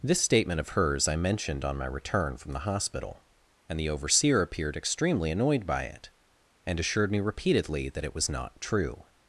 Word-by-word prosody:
This 180 +1 +3
statement 110 - +4
of 75 - -5
hers 70 -1 +3
I 75 - 0
mentioned 85 -5 -2
on 70 0 -3
my 65 - -5
return 65 +2 -2
from 75 - -12
the 70 - -5
hospital, 100 +2 -4 0.5
and 80 - -5
the 80 0 -2
overseer 75 - +5
appeared 75 -4 -4
extremely 80 - 0
annoyed 120 - +1
by 65 -4 -1
it, 65 - -12 0.6
and 90 -2 -3
assured 105 +4 +1
me 105 - +1
repeatedly 75 -9 0
that - - -7
it - - -9
was - - +1
not - - -8
true. - - -2
80 Hz, 190 wpm, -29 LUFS, 70-105 Hz, 0.6 s, overseer